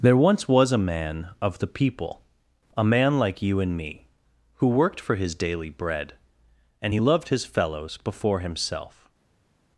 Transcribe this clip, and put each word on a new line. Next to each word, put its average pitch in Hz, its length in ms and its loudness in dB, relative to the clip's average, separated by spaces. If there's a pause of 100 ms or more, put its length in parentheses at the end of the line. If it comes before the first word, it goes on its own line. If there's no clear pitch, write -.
There 123 160 6
once 185 300 4
was 131 240 6
a 123 80 2
man 82 480 -2 (160)
of 98 160 -2
the - 80 -2
people, - 560 -4 (520)
A 113 80 0
man 127 360 2
like 101 240 -2
you 98 160 0
and 90 180 -2
me, 76 300 -12 (480)
Who 135 120 0
worked 139 320 0
for - 160 -2
his 92 200 -4
daily 85 340 -4
bread, 78 440 -6 (680)
And 104 140 -2
he 107 80 0
loved 151 300 0
his 127 180 -2
fellows 78 500 -4
before 101 440 -4
himself. - 680 -10 (680)